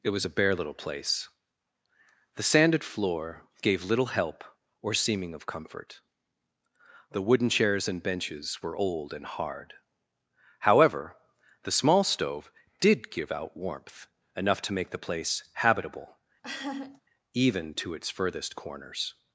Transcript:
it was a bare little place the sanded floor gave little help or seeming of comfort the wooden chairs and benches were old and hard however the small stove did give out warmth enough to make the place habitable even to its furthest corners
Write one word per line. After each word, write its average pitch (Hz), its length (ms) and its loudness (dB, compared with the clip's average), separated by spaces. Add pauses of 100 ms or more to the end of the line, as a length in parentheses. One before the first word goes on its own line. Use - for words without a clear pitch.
it 120 60 0
was 98 160 -2
a 85 100 -6
bare 98 200 4
little 78 180 -4
place - 560 -6 (1040)
the - 60 -8
sanded 156 420 6
floor 82 600 -4 (180)
gave 92 240 2
little 117 220 2
help 87 360 -2 (380)
or 107 120 -2
seeming 95 400 -2
of 78 120 -14
comfort - 540 -12 (1120)
the 101 100 -2
wooden 117 280 4
chairs 101 400 2
and 90 120 -4
benches 87 600 -6
were 82 140 -6
old 82 360 -2
and 73 120 -12
hard 71 480 -8 (880)
however 104 580 6 (460)
the - 160 -2
small 185 260 6
stove 73 440 -4 (300)
did 190 320 4
give 76 180 -6
out 78 280 -6
warmth 85 500 -8 (300)
enough 95 240 2
to - 120 -6
make 92 180 -2
the - 140 -10
place 82 380 -4 (120)
habitable - 600 0 (1160)
even 95 420 0
to 87 200 -6
its - 160 -8
furthest 85 460 -4
corners 71 580 -10 (200)